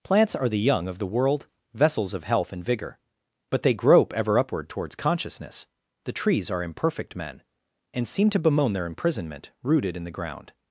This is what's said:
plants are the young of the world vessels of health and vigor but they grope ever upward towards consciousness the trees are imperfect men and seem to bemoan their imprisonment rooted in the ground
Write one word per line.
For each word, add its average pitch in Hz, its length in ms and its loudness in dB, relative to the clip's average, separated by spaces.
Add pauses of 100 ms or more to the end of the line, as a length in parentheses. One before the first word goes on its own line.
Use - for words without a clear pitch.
plants 214 320 2
are 135 140 0
the 104 100 2
young 104 280 2
of 92 100 -6
the 101 80 -2
world 131 420 0 (280)
vessels 110 400 2
of 82 80 -6
health 101 280 0
and 90 120 -8
vigor 98 340 -4 (540)
but 127 100 0
they 127 140 2
grope 131 380 6
ever 107 260 2
upward 82 280 -2
towards 85 280 -8
consciousness - 720 -4 (380)
the 127 60 -4
trees 127 380 0
are 90 140 -2
imperfect 87 520 -4
men 76 280 -10 (500)
and 123 140 -2
seem 208 240 2
to 202 80 0
bemoan 147 340 2
their 90 140 -2
imprisonment 82 640 -6 (100)
rooted 120 340 0
in 87 80 -6
the 85 80 -8
ground 80 420 -8 (160)